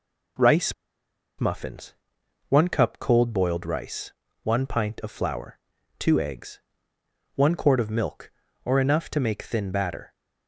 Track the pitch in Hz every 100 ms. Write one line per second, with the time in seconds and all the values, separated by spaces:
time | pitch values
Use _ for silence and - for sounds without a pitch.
0 | _ _ _ - 123 160 - - _ _
1 | _ _ _ - 110 - 65 57 - _
2 | _ _ _ _ _ 139 180 - 120 _
3 | - 120 120 107 90 85 82 73 58 -
4 | - _ _ _ 110 120 135 120 107 107
5 | 104 - 87 62 60 - _ _ _ _
6 | - 156 73 62 - - _ _ _ _
7 | _ _ _ - 143 - 147 127 107 110
8 | 90 - - _ _ _ - 135 135 156
9 | - 147 120 107 - 113 98 98 92 -
10 | - _ _ _